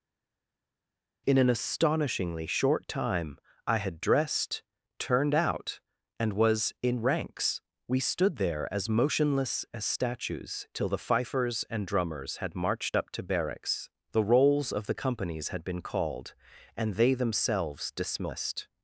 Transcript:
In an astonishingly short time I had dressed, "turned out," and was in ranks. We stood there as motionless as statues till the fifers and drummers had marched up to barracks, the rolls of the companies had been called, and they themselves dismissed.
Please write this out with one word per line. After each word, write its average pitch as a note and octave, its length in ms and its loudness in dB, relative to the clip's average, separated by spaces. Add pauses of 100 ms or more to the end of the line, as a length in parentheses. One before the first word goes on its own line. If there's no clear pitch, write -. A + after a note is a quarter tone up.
(1300)
In C3+ 120 6
an B2+ 100 6
astonishingly B2 960 0
short - 420 2
time F2+ 520 -2 (280)
I A2+ 120 2
had F#2+ 200 -4
dressed, - 600 0 (380)
"turned C#3 340 2
out," C#3+ 480 0 (380)
and A2 160 2
was A2 360 4 (120)
in B2 180 0
ranks. - 640 -2 (240)
We C3 120 2
stood F3+ 360 0
there E2+ 360 0
as G2+ 200 -2
motionless C3+ 840 2
as A2+ 140 -6
statues - 880 -6
till C3 140 -2
the F#2 140 -2
fifers B2 680 0
and G#2 160 -2
drummers E2 500 -2
had F2+ 180 -6
marched G2 440 -2
up F#2 140 0
to - 120 -8
barracks, F2 680 -2 (220)
the A2 140 2
rolls C3+ 480 4
of G#2+ 140 -2
the A2 100 -2
companies F2 540 -2
had F2 140 -4
been F2+ 200 -4
called, D2+ 500 -4 (420)
and A2 200 -2
they A#2 180 4
themselves G#2+ 760 -2
dismissed. - 800 -6 (140)